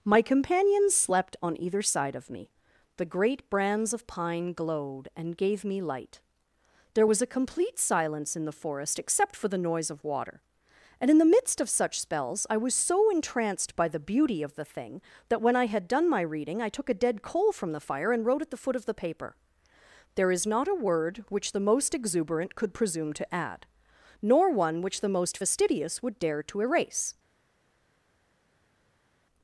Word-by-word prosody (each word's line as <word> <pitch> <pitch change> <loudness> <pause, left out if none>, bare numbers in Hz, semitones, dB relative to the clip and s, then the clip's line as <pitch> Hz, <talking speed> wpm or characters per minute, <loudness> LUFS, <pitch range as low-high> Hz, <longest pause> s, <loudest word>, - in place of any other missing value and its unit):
My 215 +2 +7
companions 380 +9 +4
slept 185 - +3
on 170 -2 -3
either 195 +4 -2
side 140 -8 +1
of - - -13
me. - - -13 0.5
The 180 - -3
great 210 +11 -1
brands 205 +3 +1
of 235 0 -8
pine 170 0 -4
glowed 150 -5 -6
and 170 0 -8
gave 195 +2 -1
me 195 -1 -3
light; 190 - -8 0.7
there 220 -1 +7
was 220 0 +5
a 250 +1 -3
complete 335 - -2
silence 155 0 0
in 160 - -4
the 150 -1 -7
forest 150 -2 -4
except 405 0 +2
for 215 - -3
the 195 - -3
noise 165 -2 -2
of 150 -2 -14
water, 140 -3 -6 0.6
and 255 +4 +4
in 310 - +9
the 325 +2 +8
midst - - +4
of - - -1
such - - +2
spells 205 - -3
I 220 - +1
was 245 +2 +1
so 415 +5 +4
entranced 235 - -1
by 170 -2 +1
the 165 - -6
beauty 210 - +1
of 150 0 -7
the 155 - -8
thing 150 - -13 0.3
that 230 -2 0
when 240 +2 +4
I 250 - +4
had 210 -6 -3
done 305 +7 +3
my 280 - +2
reading 155 +4 -5
I 220 - -2
took 280 +5 -9
a 250 - -1
dead 245 -4 +1
coal 380 - +1
from 195 - -6
the 150 - -7
fire 180 - -1
and 230 -2 -1
wrote 265 +5 +2
at 310 - -12
the 255 - -11
foot 260 -1 -1
of 235 - -10
the 225 - -4
paper: 170 -5 -9 0.8
"There 185 -2 +3
is 180 +2 +1
not 230 - +1
a 395 -3 -1
word 175 +4 -1
which 205 0 -3
the 205 -1 -2
most 260 +10 +3
exuberant 175 - -2
could 220 -5 -4
presume 165 -9 -2
to 300 - -7
add, - - -5 0.6
nor 285 - +6
one 170 - 0
which 195 0 -3
the 200 -3 0
most 175 0 -1
fastidious 275 - 0
would 245 -4 -5
dare 155 -3 -2
to 200 +7 -6
erase." 270 +9 0
205 Hz, 195 wpm, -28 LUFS, 165-250 Hz, 0.8 s, in